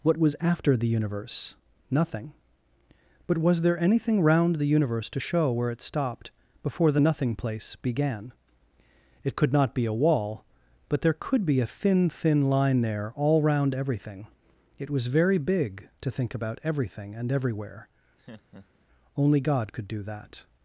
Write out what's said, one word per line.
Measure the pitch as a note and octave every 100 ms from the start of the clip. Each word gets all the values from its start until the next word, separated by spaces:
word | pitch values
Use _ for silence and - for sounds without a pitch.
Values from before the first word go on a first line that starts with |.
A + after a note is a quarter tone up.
What | D#3 D#3
was | D#3 -
after | E3 F3 D3
the | B2 A2+
universe? | A2+ G#2+ G#2 A2 - - - _ _ _
Nothing. | C#3 E3 A2 C#3 - _ _ _ _ _ _ _ _ -
But | E3
was | E3 E3+
there | E3+ E3+
anything | E3+ A3+ - G#3+
round | D#3 E3 E3+
the | D#3+ D3
universe | D3+ C3+ A2+ -
to | C#3
show | - E3+ D3
where | A#2+ A#2+
it | A#2
stopped | - D3+ C3+ A#2 - _ _ _
before | B2 - D#3+
the | C#3+
nothing | D3+ D3+ B2+
place | A2 A#2 A2 - -
began? | B2+ A#2 C#3+ A2 A#2 _ _ _ _ _ _ _ _ _
It | C3+
could | - C#3
not | C#3+ C3
be | -
a | A2+
wall | A2 D#3 C#3 G#2 A2 _ _ _ _ _
but | D3
there | E3 D#3
could | - C4
be | E3+ C3
a | A#2
thin | - G3+ F#3 F3
thin | - D#3+ D3 C#3
line | C3+ C3+ B2+
there | A#2 G#2 G#2 D3
all | D3 D#3+
round | D3+ D3 C#3
everything. | C3 C3+ A2+ A2 G2 G#2+ _ _ _ _ _
It | C#3+
was | C#3+ A#2+
very | C#3+ F3+ G3
big | C#3 F#3+ A#2+ F#2+ - _
to | -
think | - A#2+
about | G#2+ A2 A#2
everything | D#3+ D3 A2+ - G2+
and | A2 A#2+
everywhere. | C3+ B2+ G#2+ G2+ G2 - _ _ _ - A3 _ G2 - _ _ _ _
Only | - C#3+ D3
God | C#3+ C#3 G#2+
could | - G2+
do | A2
that. | G2+ G#2+ - - _ _